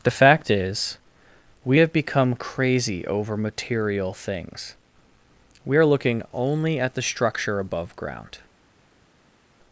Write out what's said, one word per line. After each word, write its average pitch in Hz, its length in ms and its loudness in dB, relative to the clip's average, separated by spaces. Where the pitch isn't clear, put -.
The 123 80 2
fact 143 380 6
is, 98 480 -2
we 135 160 4
have 160 140 4
become 135 440 2
crazy 123 680 -2
over 104 300 -2
material 107 760 -2
things. - 600 -10
We 135 100 0
are 160 100 6
looking 131 360 2
only 151 460 -2
at 127 160 -4
the 131 60 -4
structure - 580 -2
above 90 380 -6
ground. 64 420 -10